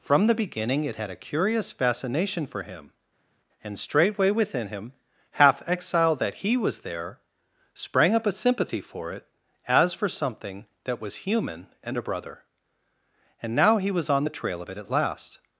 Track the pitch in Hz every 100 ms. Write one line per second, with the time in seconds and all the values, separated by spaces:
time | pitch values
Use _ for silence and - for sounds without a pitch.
0 | - 147 214 214 196 - 113 139 151 110
1 | 101 92 - 147 202 226 - - 127 120
2 | 123 139 196 - 139 101 90 87 73 _
3 | _ _ _ _ _ _ 107 101 - 147
4 | 185 202 190 208 214 131 104 101 113 _
5 | _ _ _ - 143 - - 180 - 165
6 | 165 143 104 - - 247 175 - 95 85
7 | 87 123 _ _ _ _ _ - - 131
8 | 165 226 220 202 247 247 - 107 - 90
9 | 82 101 _ _ _ _ - 131 175 -
10 | 202 - 135 110 101 95 107 _ - 123
11 | 107 - - 226 127 82 98 _ 117 127
12 | 107 92 82 - _ _ _ _ _ _
13 | _ _ _ _ 113 120 185 220 190 180
14 | 147 139 147 - 101 87 87 98 104 135
15 | 127 78 - - _